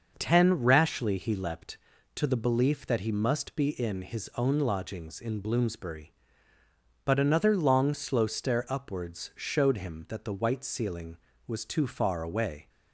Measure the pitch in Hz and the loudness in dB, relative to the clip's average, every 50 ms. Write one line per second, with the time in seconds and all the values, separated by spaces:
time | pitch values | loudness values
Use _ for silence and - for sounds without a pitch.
0 | _ _ _ - - - 165 175 175 185 185 147 120 123 127 147 165 - - - | _ _ _ -10 0 4 6 6 6 6 4 4 6 6 6 6 6 2 -2 -4
1 | 127 107 98 95 - 117 107 95 92 85 82 - - - - _ _ _ _ _ | -2 -2 -2 -2 -2 -2 -2 -2 -2 -4 -6 -6 -10 -18 -18 _ _ _ _ _
2 | _ _ _ - 151 131 127 117 110 123 117 117 127 139 151 - - - 131 104 | _ _ _ -4 0 0 0 0 0 0 2 4 2 2 0 -2 -2 -2 -2 -2
3 | 95 110 104 104 107 117 147 151 - - _ - 143 143 - - 120 110 98 92 | 0 -2 0 0 2 2 0 0 -4 -8 _ -2 -2 -2 0 -2 -2 -2 -2 -4
4 | 90 - 117 110 - - - - 120 131 143 151 147 123 101 95 90 - 101 90 | -6 -6 -8 -8 -8 -6 -4 -2 0 0 2 2 0 0 0 -2 -2 -6 -8 -8
5 | 82 80 - - - 117 110 104 92 110 117 123 123 113 - - - 87 80 78 | -8 -10 -12 -10 -6 -4 -4 -4 -2 0 2 2 2 0 -2 -4 -8 -8 -8 -8
6 | 76 - _ _ _ _ _ _ _ _ _ _ _ _ _ _ _ _ _ _ | -12 -18 _ _ _ _ _ _ _ _ _ _ _ _ _ _ _ _ _ _
7 | _ - 135 139 143 143 156 165 214 214 214 190 156 139 131 131 135 143 147 - | _ 2 2 4 4 4 2 4 4 4 2 4 4 4 6 6 4 2 0 -2
8 | - - 143 120 110 104 - - - 143 120 117 - - 131 131 - - 98 92 | -4 0 2 2 2 2 0 -4 -2 0 0 0 -2 -4 -6 -6 -6 -6 -6 -6
9 | 87 85 85 - - - _ - - - - 151 139 139 127 101 87 92 80 80 | -6 -6 -8 -12 -12 -12 _ -12 -10 -4 0 2 4 4 2 0 -4 -8 -8 -10
10 | 82 - 110 110 _ 110 98 98 113 117 131 131 - - - - 117 98 87 87 | -10 -10 -10 -8 _ -6 -4 0 0 0 0 -2 -4 -8 -4 -2 -2 -2 -2 -6
11 | 82 82 82 _ _ _ _ _ _ - 113 110 - - - 160 147 123 - - | -8 -10 -12 _ _ _ _ _ _ -8 -6 -6 -6 -4 0 0 0 0 0 0
12 | 117 98 90 85 80 82 87 110 113 92 73 76 - _ _ _ _ _ | 0 0 0 -2 -4 -2 -2 -2 -2 -2 -4 -8 -14 _ _ _ _ _